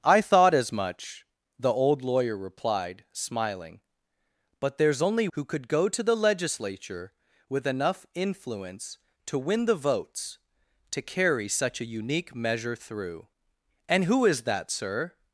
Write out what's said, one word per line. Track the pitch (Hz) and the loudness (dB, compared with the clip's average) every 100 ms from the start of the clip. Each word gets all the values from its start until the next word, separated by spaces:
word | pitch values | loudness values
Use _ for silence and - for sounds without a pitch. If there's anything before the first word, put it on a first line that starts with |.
"I | 151 202 | 6 4
thought | - 190 185 | 6 6 8
as | 151 117 | 6 2
much," | 107 95 - - - _ _ _ - | -2 -4 -6 -14 -16 _ _ _ -2
the | 123 | 0
old | 117 135 143 | 2 2 2
lawyer | 127 127 123 | 2 0 0
replied, | 104 95 _ 117 101 90 92 _ | -4 -8 _ -2 0 -2 -10 _
smiling. | - - 117 110 95 82 87 _ _ _ _ _ _ _ _ | -10 -6 -4 -4 -4 -12 -18 _ _ _ _ _ _ _ _
"But | 139 - | -6 2
there's | 156 131 | 2 4
only | 175 226 208 | 0 2 -2
who | 151 | -4
could | 143 156 123 | -6 -6 0
go | 151 196 | 0 0
to | - | 0
the | 220 226 | 0 2
legislature | 214 196 170 - 104 98 - 90 92 _ _ _ _ | 2 2 -4 -4 -6 -8 -10 -10 -12 _ _ _ _
with | 135 135 | -4 -2
enough | 131 147 190 - | 0 0 -2 -10
influence | 175 196 185 - 104 92 98 - - _ _ - | -4 -4 -4 -8 -8 -8 -12 -14 -16 _ _ -6
to | 143 | -4
win | 139 220 233 | -2 0 2
the | 190 | 2
votes | 139 113 82 - - - _ _ _ _ _ | 2 0 -2 -12 -12 -14 _ _ _ _ _
to | - | -8
carry | - 180 185 131 101 | -6 0 2 2 -2
such | - 127 - | -2 -2 -4
a | 117 | -8
unique | 113 113 160 180 | -6 -2 -2 -4
measure | 120 117 117 117 | -4 -2 -2 -4
through." | 117 - 107 90 82 - _ _ _ _ _ - | -8 -8 -8 -6 -8 -16 _ _ _ _ _ 0
"And | 185 180 | 0 4
who | 254 | 4
is | 226 135 | 4 4
that, | 117 98 82 | -2 -4 -4
sir?" | - 101 107 175 _ _ | -6 -4 -4 -6 _ _